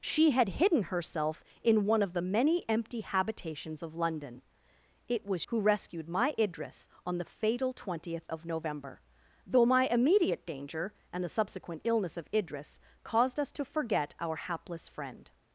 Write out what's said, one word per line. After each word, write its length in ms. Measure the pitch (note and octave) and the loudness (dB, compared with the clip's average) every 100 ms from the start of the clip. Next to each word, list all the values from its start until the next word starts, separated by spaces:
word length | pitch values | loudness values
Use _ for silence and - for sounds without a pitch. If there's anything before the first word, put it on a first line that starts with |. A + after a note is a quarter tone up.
She 280 | - - D#4+ | -2 4 4
had 280 | B3 G3 - | 4 2 2
hidden 240 | G4 D#4 | 4 4
herself 600 | F3 F3+ - E3 D3+ D#3+ - - | 2 -2 -2 -2 -2 -2 -14 -2
in 220 | A#3 A3 | 2 4
one 160 | G3+ A3 | 4 2
of 120 | G3 | 2
the 100 | F3 | 0
many 420 | F3+ G#3 C#4+ E4+ - | 0 2 4 2 0
empty 340 | A3+ A3 A#3+ | -2 -2 -8
habitations 840 | - F#3+ F#3+ - E3 D3+ D#3+ D#3 | -2 0 0 -4 -6 -6 -8 -8
of 120 | E3 | -8
London; 460 | D#3+ E3 D#3+ C#3+ A#2+ _ _ _ _ _ _ _ | -2 0 0 -8 -12 _ _ _ _ _ _ _
it 200 | A#3+ G3+ | -2 0
was 160 | F3+ - | -4 0
who 120 | A#3 | 2
rescued 480 | G3+ G#3 - E3+ D#3 | 4 2 0 -8 -4
my 280 | F3 B3 - | 0 0 0
Idris 500 | G#3 E3 C#3 - - - | -2 -2 -6 -6 -8 -10
on 140 | - F3 | -4 -4
the 80 | |
fatal 480 | F3 - G#3+ A#3+ B3+ | -6 -2 -2 0 -2
twentieth 520 | - - E3+ E3+ E3 - | -4 -6 -6 -4 -6 -6
of 160 | D#3+ | -8
November, 560 | E3 D#3+ D#3 D3 C3+ G#2 _ _ _ _ - | -4 -4 -2 -6 -10 -14 _ _ _ _ 2
though 180 | B3 | 4
my 220 | A#3+ B3+ C4 | 6 4 4
immediate 580 | A#3+ C4 G4+ C#4 E3+ | 4 6 6 4 0
danger, 480 | - C#3 C#3+ D#3+ F#3+ _ _ | -4 -8 -6 -6 -6 _ _
and 120 | F3+ | -4
the 100 | F3+ | -2
subsequent 480 | - G#3 F3+ - D#3+ | -2 -2 -4 -8 -4
illness 320 | A#3 A3+ F3+ - | 0 0 0 -4
of 100 | D3+ | -2
Idris, 480 | G#3+ F3+ C#3+ D3+ - - _ | -2 -2 -8 -8 -10 -12 _
caused 340 | - A3+ B3+ D4+ | -2 2 2 0
us 140 | C#4+ | -4
to 100 | - | -4
forget 520 | C#4 D#4 A#3+ - D3 - | -4 -4 0 0 0 -4
our 160 | E3+ | -6
hapless 540 | D#3 - E3+ - E3+ - | -4 -4 -6 -6 -8 -8
friend. 420 | - C#3 A#2+ - _ _ | -8 -8 -10 -20 _ _